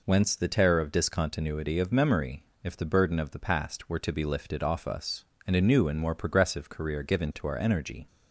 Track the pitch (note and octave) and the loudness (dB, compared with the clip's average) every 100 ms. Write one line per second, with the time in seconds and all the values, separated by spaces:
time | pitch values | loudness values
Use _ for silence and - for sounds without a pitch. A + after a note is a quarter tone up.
0 | - F#2+ G2+ - F2 - F#2 E2 D#2 F2 | 4 4 4 0 -2 4 6 4 2 0
1 | - - D#2 - D#2 D2+ D2 D#2+ F2+ B2 | 0 -2 -2 -2 -4 -2 -2 0 2 2
2 | D3+ F#2+ C2 C2+ _ _ F2+ - E2 F#2+ | 2 2 0 -10 _ _ -10 -6 0 4
3 | F#2 E2 D2+ - - E2 D2+ - - E2 | 4 2 -4 -6 -2 -2 -2 -12 -8 -6
4 | - D2+ D2+ C#2+ - D2 D2+ E2 - G1+ | -4 -4 -2 -4 -4 -4 -2 -2 -6 -8
5 | - - _ _ - F2+ G2 C3+ D#2+ D#2 | -8 -10 _ _ 0 2 4 4 2 0
6 | D#2+ D#2+ E2 F#2+ F#2 - - - D#2 D2 | -2 -4 2 2 2 0 -10 -8 -4 -4
7 | C#2+ F#2+ D#2 - D2 C#2 A2+ F#2 - - | -2 -2 -2 -4 -6 -4 -2 -2 -4 -12
8 | - _ _ | -16 _ _